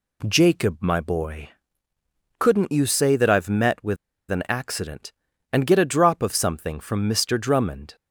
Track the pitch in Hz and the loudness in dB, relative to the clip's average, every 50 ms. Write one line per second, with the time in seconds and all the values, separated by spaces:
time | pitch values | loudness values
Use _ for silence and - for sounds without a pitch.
0 | _ _ _ _ - 107 - - 170 175 165 _ - 104 82 78 98 90 85 85 | _ _ _ _ -6 0 2 4 4 4 2 _ -2 -4 -4 -2 -2 0 0 0
1 | 80 85 87 82 78 78 78 78 76 - _ _ _ _ _ _ _ _ _ _ | -2 -2 -4 -4 -4 -6 -10 -14 -16 -18 _ _ _ _ _ _ _ _ _ _
2 | _ _ _ _ _ _ _ _ - 240 214 202 185 - 147 147 139 - - - | _ _ _ _ _ _ _ _ 2 2 2 2 0 0 0 0 0 0 0 0
3 | 147 139 139 120 120 110 104 98 90 98 104 104 113 120 - - - 107 101 - | 2 2 4 4 4 4 4 2 2 0 -2 0 2 0 0 -2 -4 -6 -6 -6
4 | _ _ _ _ _ - 98 90 - - 120 123 131 - - - 92 76 76 - | _ _ _ _ _ -6 -4 -4 -2 -4 -6 -6 -6 -10 -8 -8 -8 -10 -10 -16
5 | - - _ _ _ _ _ _ _ _ - 135 135 131 185 196 180 135 - 151 | -18 -20 _ _ _ _ _ _ _ _ -2 -2 2 4 4 4 4 0 2 4
6 | 175 170 165 _ 120 95 - - - 92 80 80 - 85 78 78 - - 110 101 | 4 4 2 _ -4 -4 -2 -2 -2 -2 -2 -4 -8 -8 -8 -8 -8 -4 -2 -2
7 | 104 104 110 - - - 123 117 104 127 139 135 120 87 69 69 71 - - _ | 0 0 0 -2 0 -2 -2 -2 0 0 0 0 0 -2 -4 -10 -16 -18 -20 _
8 | _ _ | _ _